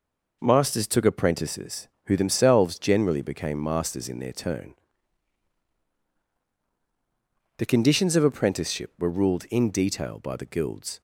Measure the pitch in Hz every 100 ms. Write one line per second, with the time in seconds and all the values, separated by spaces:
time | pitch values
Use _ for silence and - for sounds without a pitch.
0 | _ _ _ _ - 135 143 120 104 120
1 | 107 - 90 82 78 - - - - _
2 | - 95 98 - 127 120 90 87 - 101
3 | 101 73 67 69 78 73 76 80 80 67
4 | 62 62 64 - - 67 50 - _ _
5 | _ _ _ _ _ _ _ _ _ _
6 | _ _ _ _ _ _ _ _ _ _
7 | _ _ _ _ _ - 117 120 117 151
8 | 185 165 147 - 104 92 80 - - _
9 | 87 87 98 87 - 117 117 95 95 -
10 | 64 53 69 65 - 85 69 50 - -